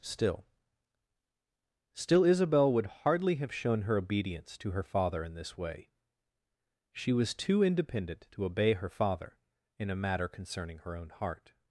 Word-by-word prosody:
Still, -, -, -2 dB, 1.5 s
still 175 Hz, +2 st, +5 dB
Isabel 160 Hz, -7 st, +6 dB
would 115 Hz, -3 st, +2 dB
hardly 175 Hz, -, +1 dB
have 140 Hz, -4 st, -5 dB
shown 115 Hz, -3 st, 0 dB
her 105 Hz, +1 st, +1 dB
obedience 95 Hz, -4 st, -3 dB
to 105 Hz, -, -6 dB
her 95 Hz, +1 st, -2 dB
father 90 Hz, -4 st, -1 dB
in 80 Hz, 0 st, -11 dB
this 85 Hz, -, -10 dB
way. 85 Hz, -3 st, -8 dB, 1.0 s
She 125 Hz, -, -1 dB
was 120 Hz, -3 st, +1 dB
too 200 Hz, +1 st, +2 dB
independent 140 Hz, -, 0 dB
to 100 Hz, -, -4 dB
obey 105 Hz, +4 st, +3 dB
her 95 Hz, -, -7 dB
father -, -, -2 dB, 0.4 s
in 105 Hz, -3 st, -4 dB
a -, -, -3 dB
matter 95 Hz, -2 st, -1 dB
concerning 90 Hz, -3 st, -9 dB
her 85 Hz, +1 st, -9 dB
own 85 Hz, -1 st, -12 dB
heart. -, -, -8 dB
100 Hz, 155 wpm, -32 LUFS, 90-140 Hz, 1.5 s, Isabel